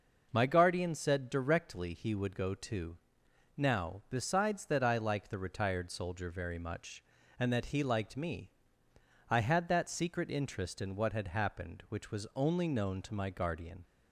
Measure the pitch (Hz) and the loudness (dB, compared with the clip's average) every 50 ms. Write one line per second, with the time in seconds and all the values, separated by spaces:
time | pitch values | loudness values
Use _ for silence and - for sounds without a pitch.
0 | _ _ _ _ _ _ - 117 123 139 147 165 175 185 180 180 180 170 156 - | _ _ _ _ _ _ 2 2 2 6 8 8 8 8 6 2 0 0 -2 -2
1 | - 151 143 139 131 120 - 139 127 131 156 170 165 - - 92 90 87 85 - | 2 2 2 2 2 -2 -2 0 4 4 2 2 2 -4 -6 -4 -4 -4 -4 -4
2 | - 113 107 98 98 98 95 - 95 95 98 - - - 113 95 82 82 85 - | -2 -2 0 0 -2 -2 -2 -2 -2 -2 -2 -4 -6 -6 -4 -4 -4 -6 -10 -14
3 | _ _ _ _ _ _ _ _ _ _ _ - 143 139 120 98 85 85 90 101 | _ _ _ _ _ _ _ _ _ _ _ 0 2 2 2 2 0 -4 -6 -10
4 | - - 127 127 - - - 190 208 214 208 196 - - 151 135 127 120 117 117 | -10 -6 -6 -4 -2 2 2 2 2 2 -2 -4 -2 0 2 2 4 4 2 2
5 | 110 107 104 101 - - - 95 95 90 - - 107 98 92 90 87 90 - - | 2 0 0 -2 -2 -6 -6 -6 -6 -6 -2 0 0 2 2 0 -2 -4 -6 -6
6 | 90 87 90 90 90 87 82 95 90 87 85 85 85 85 85 - - - - - | -4 -6 -4 -6 -6 -6 -4 -4 -4 -4 -4 -4 -6 -6 -8 -8 -10 -14 -16 -16
7 | _ _ _ _ _ _ - - 123 123 123 120 - - - 143 147 131 117 110 | _ _ _ _ _ _ -6 -2 0 0 0 0 -2 -2 -2 -2 2 2 2 0
8 | 107 - - 131 156 175 117 92 95 - _ _ _ _ _ _ _ _ _ - | 0 -2 -6 -6 -4 -4 -6 -8 -10 -16 _ _ _ _ _ _ _ _ _ -20
9 | _ _ _ - _ - 117 120 104 117 165 175 175 170 175 175 156 - - - | _ _ _ -20 _ 2 2 2 4 4 4 2 4 4 2 2 2 0 -2 -2
10 | 170 175 - 175 165 - 131 143 139 - - - 92 - - - 101 95 95 98 | -2 -2 0 -2 -2 0 0 -2 -2 -2 -2 -4 -4 -4 -2 -6 -4 -4 0 0
11 | 113 107 107 113 101 87 78 110 104 95 - - 87 85 87 87 - - 107 101 | 0 0 0 -2 -4 -2 -2 0 0 0 -2 -4 -10 -10 -12 -14 -10 -8 -8 -8
12 | - - - 104 101 - _ 131 135 156 175 180 175 165 143 113 101 98 95 95 | -6 -6 -6 -6 -6 -6 _ 0 2 2 2 2 0 2 2 2 2 0 -2 -4
13 | - - 110 101 98 98 90 - 92 85 82 78 85 82 85 90 90 _ _ _ | -6 -6 -4 -2 -2 -4 -2 -2 -2 -2 -2 -4 -8 -12 -12 -14 -16 _ _ _
14 | _ _ | _ _